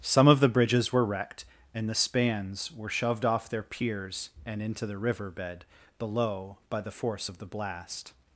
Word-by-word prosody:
Some 135 +1 +7
of 150 -1 +11
the 140 -1 +7
bridges 120 0 +4
were 125 -1 +5
wrecked 100 -2 -5 0.3
and 110 -1 -3
the 110 - -3
spans 105 -6 +1
were 110 -1 -9
shoved 120 +1 0
off 115 -1 +2
their 115 -1 -4
piers 100 -4 -5 0.2
and 110 -2 -6
into 110 +1 -5
the 100 -1 -7
river 110 -2 -2
bed 90 -1 -9 0.4
below 105 -4 -3
by 110 - -2
the 105 0 -9
force 105 -2 -4
of 95 -3 -12
the 105 - -12
blast. 95 -3 -8
110 Hz, 185 wpm, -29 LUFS, 100-120 Hz, 0.4 s, of